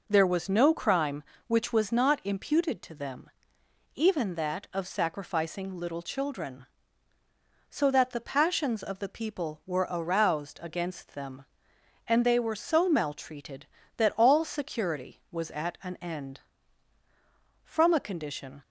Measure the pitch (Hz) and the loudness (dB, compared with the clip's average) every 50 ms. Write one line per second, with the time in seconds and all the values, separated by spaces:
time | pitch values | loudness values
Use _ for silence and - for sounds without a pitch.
0 | _ _ 202 202 196 180 180 175 - - 190 214 262 311 320 - - 226 190 170 | _ _ 4 4 6 6 2 0 0 0 2 4 4 4 4 2 2 2 2 2
1 | 156 143 143 147 - - - _ _ _ 226 233 226 - - 220 214 - 226 240 | 2 0 -4 -6 -10 -14 -20 _ _ _ 0 0 0 2 0 0 0 2 0 2
2 | 254 277 302 - _ 196 202 196 - - 302 320 330 330 220 - - - 160 147 | 4 2 2 0 _ -4 -4 -4 -2 0 0 2 2 0 -4 -6 -8 -16 -10 -8
3 | 143 135 127 127 147 - _ _ _ _ _ _ _ _ _ _ _ _ _ - | -6 -6 -6 -10 -14 -18 _ _ _ _ _ _ _ _ _ _ _ _ _ 2
4 | 302 349 349 320 226 196 175 165 156 151 151 196 - _ - 196 180 - - - | 2 2 4 2 -2 -2 -2 -2 -2 -2 -4 -6 -8 _ -6 -6 -6 -4 -2 -2
5 | 175 165 - 202 180 - - 165 165 160 - 202 190 190 185 175 170 170 165 170 | -2 -2 -2 -6 -8 -4 -2 -2 -2 -2 -6 -8 -8 -8 -6 -6 -6 -4 -6 -6
6 | 175 - - 269 277 285 262 202 165 135 127 135 135 _ _ _ _ _ _ _ | -8 -6 -4 -4 -4 -4 -4 -6 -8 -8 -8 -12 -18 _ _ _ _ _ _ _
7 | _ _ _ _ _ _ _ _ _ _ _ _ _ _ - - 285 277 254 269 | _ _ _ _ _ _ _ _ _ _ _ _ _ _ -4 0 0 4 4 4
8 | 247 254 - 233 - - - 277 311 349 349 - 311 254 226 208 - - 196 - | 2 2 -2 -8 -8 -2 0 2 2 2 0 -2 -2 -2 -2 -4 -4 -8 -6 -6
9 | 202 190 - - 226 220 - - 175 156 151 - _ - 180 185 180 - 180 170 | -6 -8 -6 -8 -8 -8 -4 -4 -6 -6 -6 -10 _ -2 0 0 0 0 -2 -4
10 | 165 165 180 208 220 190 165 151 147 - - - 180 165 - 175 175 180 180 - | -2 0 2 2 4 2 2 0 -4 -10 -14 -12 -12 -8 -4 -4 -4 -4 -6 -10
11 | - - - 143 139 135 131 135 139 _ _ _ _ _ _ _ _ _ _ _ | -18 -14 -10 -10 -8 -8 -10 -14 -18 _ _ _ _ _ _ _ _ _ _ _
12 | _ - 233 240 233 240 240 240 233 226 220 - - - 320 320 359 381 320 226 | _ 2 2 4 4 4 2 2 0 -2 -4 -6 -4 2 2 4 4 4 4 2
13 | 170 147 147 - - - 156 143 - - 135 135 - _ _ - - _ _ - | 2 0 -4 -10 -12 -12 -12 -12 -10 -10 -12 -12 -14 _ _ -20 -20 _ _ 2
14 | 226 208 - - 226 254 285 320 320 - - - 269 - - 240 202 175 156 139 | 2 2 4 6 8 8 8 6 4 0 -4 -6 -6 -4 -4 -2 -2 -2 -2 -4
15 | 127 - - _ _ _ - 165 165 - - 151 156 175 170 - - 185 185 - | -6 -12 -16 _ _ _ -4 -4 -4 -4 -4 -4 -4 -4 -4 -6 -8 -8 -8 -6
16 | - 175 165 151 139 135 135 - _ _ _ _ _ _ _ _ _ _ _ _ | -6 -6 -6 -6 -6 -8 -10 -14 _ _ _ _ _ _ _ _ _ _ _ _
17 | _ _ _ _ _ _ _ _ _ _ _ _ _ - - - 320 349 349 285 | _ _ _ _ _ _ _ _ _ _ _ _ _ -6 2 4 4 6 4 2
18 | - - 190 165 156 147 - - - 131 143 143 _ _ | 0 -2 -6 -6 -6 -6 -8 -8 -10 -12 -14 -16 _ _